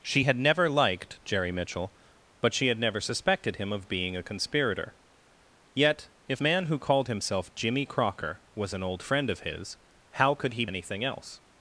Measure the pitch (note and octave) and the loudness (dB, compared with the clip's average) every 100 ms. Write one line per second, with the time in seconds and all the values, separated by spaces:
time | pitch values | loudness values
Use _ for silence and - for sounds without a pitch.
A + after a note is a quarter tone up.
0 | - C#3 C3+ B2 C#3 D#3+ E3+ C#3+ A#2+ F#2 | 2 2 4 4 4 4 4 4 4 2
1 | - - - G2 F2+ F2+ F2 F2 G2 - | -8 -14 -2 0 0 -2 -4 -4 -8 -10
2 | - - _ _ A#2 - C3 A2+ A#2 G2+ | -20 -20 _ _ 0 2 0 2 0 0
3 | - - - F#2+ A#2 G2 G2+ G#2 F#2+ F#2 | -4 -2 0 0 -2 -4 -4 -4 -4 -4
4 | F2+ F2+ - G2+ - D3 B2+ F2+ - - | -2 -4 -8 -6 -2 0 0 -2 -6 -12
5 | _ _ _ _ _ _ _ - D3 D3+ | _ _ _ _ _ _ _ 2 2 2
6 | - _ - C3 D3 F3+ E3 D3 - C#3 | -8 _ -6 0 2 2 0 -2 2 2
7 | B2+ G#2+ - G2 - - A2+ C3 C#3 - | 2 -2 -2 -2 -4 -4 0 0 -2 0
8 | A2 - D2+ - - - G2+ G2 F#2 F2+ | 0 0 -8 -8 -12 -6 -4 -2 -4 -6
9 | - C#3 C3 F2 - D#2 F#2+ - _ _ | -2 0 0 -2 -6 -8 -12 -14 _ _
10 | _ - C3+ C#3 C#3 A2+ A2+ F#2+ - G2 | _ 2 4 4 -2 -2 -4 -4 -6 -4
11 | C3 - - - _ _ | -4 -6 -12 -18 _ _